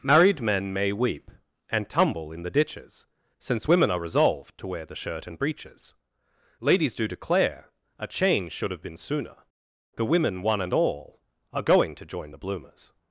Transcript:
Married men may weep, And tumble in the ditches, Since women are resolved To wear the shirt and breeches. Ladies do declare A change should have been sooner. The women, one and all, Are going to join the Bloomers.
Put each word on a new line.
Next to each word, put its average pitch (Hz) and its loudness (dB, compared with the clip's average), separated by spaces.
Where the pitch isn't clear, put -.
Married 156 6
men 98 0
may 101 0
weep, 104 -2
And 107 0
tumble 98 2
in 82 -10
the 87 -4
ditches, - -2
Since 120 -2
women 156 4
are 90 2
resolved 85 0
To - -10
wear 85 -6
the 87 -14
shirt 82 -8
and 85 -12
breeches. - -8
Ladies 147 2
do 110 0
declare 95 -2
A 107 -8
change 120 0
should 101 -4
have 90 -6
been 80 -10
sooner. - -6
The 117 0
women, 120 0
one 104 2
and 92 -2
all, 113 0
Are - -4
going 110 4
to 95 -14
join 82 -8
the 73 -16
Bloomers. 90 -8